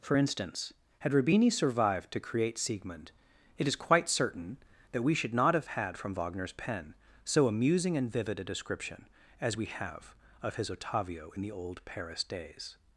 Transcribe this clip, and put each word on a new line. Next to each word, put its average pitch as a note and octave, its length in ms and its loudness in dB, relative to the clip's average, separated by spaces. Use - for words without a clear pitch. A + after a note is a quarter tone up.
For - 160 2
instance, C3+ 580 0
had C#3+ 140 -2
Rubini F#3 380 8
survived A2+ 640 2
to A2 80 -2
create A2+ 360 -2
Siegmund, F2+ 540 -6
it C#3+ 100 0
is C#3 80 2
quite - 340 4
certain G2+ 480 -2
that A#2+ 100 -2
we D3+ 100 4
should A#2 220 -2
not C#3 200 4
have D3+ 120 0
had G2+ 300 -4
from G2 180 -6
Wagner's F2+ 380 -4
pen F2 420 -8
so C#3+ 220 6
amusing D#3 500 2
and B2+ 140 -2
vivid G#2+ 280 -2
a F#2+ 60 -8
description - 600 -6
as A2+ 160 0
we A2 100 -2
have - 500 -10
of A2 140 -4
his G#2+ 140 -4
Ottavio F2+ 680 -6
in G2 60 -4
the G#2 100 -6
old F2+ 320 -8
Paris E2 400 -8
days. - 540 -10